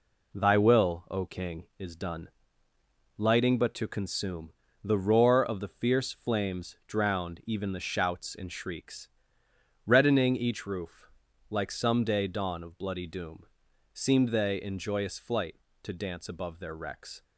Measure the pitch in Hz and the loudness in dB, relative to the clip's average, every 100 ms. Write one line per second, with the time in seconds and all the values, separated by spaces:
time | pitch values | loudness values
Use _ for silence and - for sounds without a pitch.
0 | _ _ _ 101 101 104 107 120 92 85 | _ _ _ 0 4 6 8 6 4 0
1 | - 95 90 - 90 82 - _ 92 82 | -6 -6 -6 -6 -8 -8 -14 _ -12 -8
2 | 92 82 85 _ _ _ _ _ _ _ | -6 -6 -10 _ _ _ _ _ _ _
3 | _ - 107 120 123 123 117 - 107 110 | _ -2 2 4 4 2 0 -2 -6 -4
4 | 95 - 98 87 80 _ _ _ 101 104 | -6 -6 -6 -6 -10 _ _ _ -2 0
5 | 95 110 120 127 123 104 98 _ 120 127 | 4 6 6 4 2 -4 -8 _ 0 0
6 | 131 - - 110 98 92 87 - _ 107 | -2 -8 -2 0 -2 -4 -10 -16 _ -2
7 | 104 92 87 82 - 107 98 92 - - | 0 -2 -4 -10 -6 -4 -4 -6 -6 -2
8 | 90 87 - - 90 - 95 82 - - | -2 -2 -10 -12 -10 -10 -10 -10 -12 -20
9 | - _ _ _ _ _ _ _ - 127 | -20 _ _ _ _ _ _ _ 4 6
10 | 143 139 127 123 120 113 - 95 85 _ | 8 6 4 2 -2 -4 -6 -6 -6 _
11 | - _ _ _ _ 104 98 - 120 120 | -20 _ _ _ _ -2 -2 0 2 2
12 | 110 104 98 98 95 85 85 80 95 90 | 2 0 0 -2 -4 -4 -10 -8 -6 -6
13 | 87 90 80 82 - _ _ _ _ - | -6 -8 -10 -14 -20 _ _ _ _ -6
14 | - 135 123 110 101 98 101 95 107 101 | 2 4 4 2 0 -2 -4 -6 -4 -2
15 | 98 - - 117 85 _ _ _ - 87 | -4 -8 -4 -4 -4 _ _ _ -12 -8
16 | 98 87 - 85 87 82 85 80 78 - | -8 -8 -10 -8 -10 -8 -12 -8 -10 -12
17 | - - _ | -16 -20 _